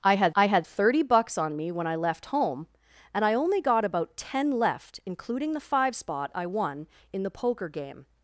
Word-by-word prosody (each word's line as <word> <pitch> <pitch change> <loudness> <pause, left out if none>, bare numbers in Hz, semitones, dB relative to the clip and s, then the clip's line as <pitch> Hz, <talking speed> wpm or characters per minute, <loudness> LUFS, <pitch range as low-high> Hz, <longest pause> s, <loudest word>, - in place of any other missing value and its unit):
I 195 0 +7
had 190 -5 +3
I 200 0 +7
had 190 -5 +3
thirty 230 +10 +3
bucks 230 - +3
on 155 -2 -2
me 165 +3 -4
when 170 -1 -4
I 160 - -1
left 165 0 -2
home 165 - -1 0.5
and 205 +2 +2
I 215 - +4
only 350 - +2
got 235 - +3
about 175 -5 -2
ten 270 -1 -1
left 230 - -1
including 240 - -5
the 305 - -3
five 265 -3 +1
spot 140 -9 -6
I 180 -1 -4
won 175 -6 -4 0.3
in 195 0 -4
the 195 - -4
poker 245 -7 -3
game. 150 -3 -11
200 Hz, 210 wpm, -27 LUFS, 165-245 Hz, 0.5 s, I